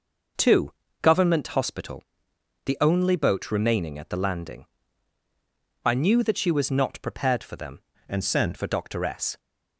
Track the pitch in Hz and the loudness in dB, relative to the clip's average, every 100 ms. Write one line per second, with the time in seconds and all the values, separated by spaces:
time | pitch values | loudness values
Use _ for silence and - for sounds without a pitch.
0 | _ _ _ - 254 156 71 _ _ _ | _ _ _ 0 4 4 4 _ _ _
1 | 165 160 175 165 - 139 - - - 65 | 4 4 4 2 0 -4 -4 -8 -10 -12
2 | _ _ _ _ _ _ - 139 151 180 | _ _ _ _ _ _ -6 0 2 2
3 | 180 180 123 98 - 104 113 113 82 73 | 2 2 2 0 -2 0 2 0 -2 -8
4 | 73 90 98 90 82 58 - _ _ _ | -6 -2 -2 -2 -6 -12 -18 _ _ _
5 | _ _ _ _ _ _ _ _ 123 123 | _ _ _ _ _ _ _ _ -2 2
6 | 165 240 226 - 180 151 135 135 131 - | 2 2 2 0 0 0 0 0 0 -2
7 | - - 135 123 - 76 71 65 _ _ | -10 -2 0 0 -4 -12 -10 -14 _ _
8 | - 98 - 143 98 - 98 95 - 90 | -6 -4 -2 0 -2 -2 -4 -4 -4 -4
9 | 87 - - - _ _ _ | -4 -4 -10 -10 _ _ _